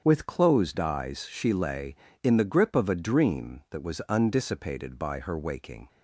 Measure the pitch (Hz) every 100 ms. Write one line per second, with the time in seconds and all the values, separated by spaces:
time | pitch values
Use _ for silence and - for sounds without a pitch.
0 | 156 156 - - 175 135 85 - 80 73
1 | 65 69 - - 120 95 80 69 69 -
2 | - _ 127 113 98 160 220 139 98 87
3 | 85 135 135 69 58 65 _ 78 80 80
4 | - 107 113 123 - 101 - 65 65 64
5 | 76 69 90 82 78 67 - 57 62 _